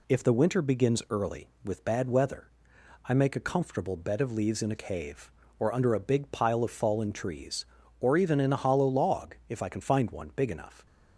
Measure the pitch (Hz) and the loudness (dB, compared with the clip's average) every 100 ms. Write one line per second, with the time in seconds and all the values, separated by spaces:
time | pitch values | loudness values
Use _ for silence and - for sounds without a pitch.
0 | _ 127 131 117 175 196 139 127 123 113 | _ 2 4 4 4 2 0 2 4 2
1 | - 107 92 - - _ 98 90 - 117 | 0 -2 -2 -6 -14 _ -8 -4 -2 -2
2 | 127 127 139 - - _ _ - - - | 2 2 2 -4 -14 _ _ -20 -20 -16
3 | - 131 139 127 - 180 - - 90 87 | 0 2 2 0 -4 -4 -2 -6 -6 -6
4 | 87 107 135 110 107 110 107 107 - 92 | -4 -2 -2 0 0 0 -4 -4 -6 -6
5 | 73 - - _ - _ 110 120 123 107 | -6 -12 -20 _ -20 _ -2 2 2 0
6 | 95 139 139 - 117 117 113 - 110 107 | 0 -2 -2 0 2 2 -2 0 0 0
7 | 107 101 101 73 - - - - - _ | -2 -4 -8 -8 -10 -12 -12 -20 -20 _
8 | 123 156 190 143 135 143 131 135 135 131 | 2 2 2 2 2 2 2 4 4 2
9 | 180 107 - - - 120 95 95 - 135 | 0 -2 -6 -20 -12 -8 -6 -6 0 0
10 | 107 73 76 - 135 80 - - - _ | 0 -6 -10 -4 -4 -4 -12 -20 -20 _
11 | _ | _